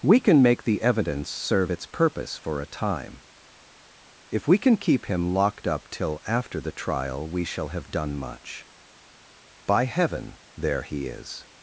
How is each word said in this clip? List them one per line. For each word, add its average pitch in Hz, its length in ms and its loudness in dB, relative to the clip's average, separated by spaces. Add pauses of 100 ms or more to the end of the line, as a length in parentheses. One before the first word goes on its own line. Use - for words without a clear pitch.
"We 190 160 6
can 170 220 6
make 123 220 4
the 107 180 0
evidence 90 480 0
serve 95 420 0
its 87 160 -4
purpose - 520 -2
for 76 240 -6
a 71 60 -8
time. 65 560 -6 (1080)
If 107 160 -2
we 180 100 6
can 233 200 4
keep - 300 2
him 90 260 0
locked 98 340 0
up 78 240 -2
till 78 360 -4
after 110 340 -2
the 76 100 -4
trial 69 580 -4
we 90 140 -2
shall 80 260 -4
have 78 220 -8
done 76 240 -2
much. 64 520 -10 (1000)
By 110 180 2
heaven, 87 540 -4 (180)
there 73 260 -2
he 71 240 -6
is!" 55 400 -12 (160)